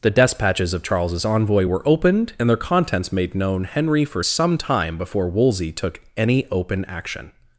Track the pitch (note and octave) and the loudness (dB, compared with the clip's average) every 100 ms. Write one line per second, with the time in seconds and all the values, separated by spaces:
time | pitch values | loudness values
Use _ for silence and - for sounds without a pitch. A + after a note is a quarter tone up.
0 | A2 G2 B2+ - G2+ F#2 F2+ F2+ - F#2 | 4 4 4 4 0 0 -2 -2 -2 -2
1 | F2 F2 G#2+ A2 G#2+ G2+ F#2 F2+ C#3+ D#3+ | 0 -2 0 0 2 2 2 0 2 4
2 | F3+ G3+ A3+ - A#2+ A2+ - F3+ E3+ F#2+ | 4 2 -2 0 2 2 2 0 2 -2
3 | F2+ F#2+ F2+ F#2+ F#2+ F#2 F#2 D3+ D#3 D3+ | -2 -2 -2 -2 -2 -2 -2 -2 0 0
4 | C#3+ F#2 E2+ - E3+ E3 - B2 E2 E2 | 0 -2 -4 0 0 0 0 -2 -2 -6
5 | F2+ G2+ F2+ F#2+ C3 F#2+ E2 - F2+ - | -4 -2 -2 2 2 2 -4 -4 -6 -8
6 | - - A2 C3 - F#2 F2+ F#2+ G2 F2 | -12 -2 0 0 0 -4 -2 -6 -6 -10
7 | - - - _ _ | -10 -12 -14 _ _